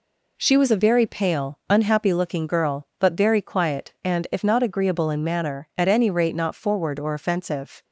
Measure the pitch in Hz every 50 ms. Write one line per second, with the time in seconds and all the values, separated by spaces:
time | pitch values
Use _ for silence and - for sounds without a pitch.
0 | _ _ _ _ _ _ _ _ - - 269 277 277 240 226 190 202 214 240 247
1 | 233 220 - - 202 185 165 147 139 135 147 _ _ _ 202 214 214 202 220 214
2 | - 202 175 175 180 - - 165 160 151 175 170 165 147 139 143 - _ _ _
3 | - 185 165 175 202 220 220 214 196 - - 196 175 156 143 139 - - _ _
4 | - 185 180 175 170 - - 180 - 202 220 247 254 214 - 196 190 190 175 175
5 | 160 156 151 151 151 165 170 175 165 151 139 139 147 _ _ - 175 185 208 240
6 | 240 214 175 175 170 165 - 165 165 165 - - - 208 208 196 170 151 143 143
7 | 147 151 151 151 - 175 175 180 - - 156 139 135 - - - _ _